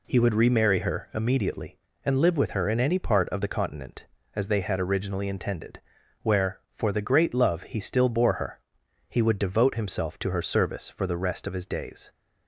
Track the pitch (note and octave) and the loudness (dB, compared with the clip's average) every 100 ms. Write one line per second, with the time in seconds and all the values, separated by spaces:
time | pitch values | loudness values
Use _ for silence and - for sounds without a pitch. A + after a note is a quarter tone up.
0 | _ B2+ A#2 G#2+ A#2+ A#2+ A2 F#2+ F#2+ E2+ | _ 2 4 4 4 4 2 2 0 -4
1 | - - A2+ C3 F#2+ - D#2+ _ _ _ | -6 -4 0 0 0 -4 -12 _ _ _
2 | C3+ C3+ E3 E3 G#2 G2+ F2+ A2+ C3+ F3+ | -2 2 2 2 0 0 0 0 0 0
3 | - G2+ F2+ G2+ G2+ - G2 D2 C2 - | 2 2 2 -2 -2 -2 -4 -4 -10 -14
4 | - _ _ - G2 G#2 F#2 F#2+ F2+ G2 | -20 _ _ -6 0 0 0 -2 0 -2
5 | G2 G2 G2+ G2 - F2+ - - _ _ | -2 -4 -4 -4 -6 -6 -8 -16 _ _
6 | _ _ A#2 G2+ F#2+ - _ - G#2+ G2+ | _ _ 0 2 2 -4 _ -2 0 0
7 | G#2 C#3 E3+ B2+ A2+ E2 - A2 - B2+ | 2 2 2 2 2 0 -4 -6 -2 2
8 | B2+ A#2 A#2+ - C2+ - _ _ _ _ | 2 4 2 2 -4 -8 _ _ _ _
9 | _ A#2+ A2+ G#2 F#2+ G2+ C3 B2 G2+ - | _ 0 2 2 0 2 2 2 -4 -2
10 | D#2+ - G2 F#2 - A2 F2+ - - - | -4 -4 -2 -2 0 0 0 -2 -12 -6
11 | F#2 F2 F#2 - - F#2 F2+ E2+ C2+ - | -2 0 -2 -4 -6 -6 -6 -6 -6 -12
12 | - _ _ _ | -18 _ _ _